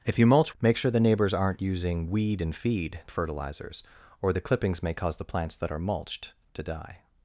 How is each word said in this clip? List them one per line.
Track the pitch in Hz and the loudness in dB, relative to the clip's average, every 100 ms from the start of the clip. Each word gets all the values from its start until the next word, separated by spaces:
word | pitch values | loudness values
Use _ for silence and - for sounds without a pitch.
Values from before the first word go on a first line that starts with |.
If | - 110 | -2 4
you | |
mulch | 117 143 160 - | 6 6 4 2
make | 113 117 | 2 2
sure | 131 | 2
the | 117 | 4
neighbors | 113 107 101 | 4 4 4
aren't | 92 95 95 | 2 0 0
using | 95 90 87 85 82 | -2 0 -2 -2 -2
"weed | 107 107 101 | 0 0 0
and | 82 80 | -2 -2
feed" | 120 110 80 82 - | -2 -2 -4 -8 -8
fertilizers, | - 80 73 71 73 - - - - - _ | -6 -4 -4 -6 -8 -12 -14 -16 -20 -20 _
or | 95 | 0
the | 90 | 0
clippings | - 127 101 90 | 0 0 0 0
may | 85 | -4
cause | 82 87 | -2 -4
the | - | -4
plants | - 92 82 | -6 -4 -4
that | - 82 | -6 -6
are | 78 | -4
mulched | 90 90 - - - _ _ | -4 -4 -6 -12 -14 _ _
to | - | -10
die. | - 80 - - _ _ | -8 -10 -12 -20 _ _